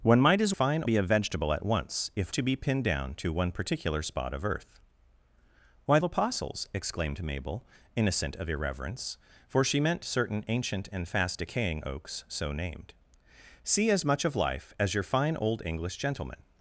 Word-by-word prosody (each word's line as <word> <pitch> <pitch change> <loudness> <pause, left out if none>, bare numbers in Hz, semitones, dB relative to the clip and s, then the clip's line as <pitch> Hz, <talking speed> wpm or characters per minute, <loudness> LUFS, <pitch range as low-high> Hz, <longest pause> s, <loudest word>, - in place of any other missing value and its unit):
One 115 +2 +8
might 180 +9 +8
as 210 -3 +4
fine 155 -3 +2
be 115 -4 +3
a 100 - +5
vegetable 90 -6 +2
at - - -6
once - - 0
if 95 -4 -3
to - - +1
be 130 +1 +2
pinned 135 0 0
down 70 -3 0
to 85 0 -3
one 90 +2 0
particular 85 - -2
spot 65 -3 -4
of 70 - -6
earth. - - -4 1.1
Why, 145 +2 +8
Apostles," 215 +8 -1
exclaimed 75 -1 -3
Mabel, 70 -4 -6 0.3
innocent 95 -10 +2
of - - -7
irreverence, 70 -4 -4 0.3
for 135 - +4
she 135 +1 +3
meant 160 +4 +2
certain 105 -4 0
ancient 110 -4 -1
and 90 -3 -5
fast 90 0 0
decaying 85 - -2
oaks 65 +1 -7
so 75 - -3
named, 80 +2 -7 0.7
"see 215 +2 +4
as 200 -4 +4
much 145 +1 +2
of 165 - +1
life 105 - -1
as 100 -3 +2
your 100 -1 +1
fine 145 +8 +1
old 110 +1 0
English 85 +2 -4
gentleman. 135 - -4
100 Hz, 175 wpm, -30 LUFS, -, 1.1 s, One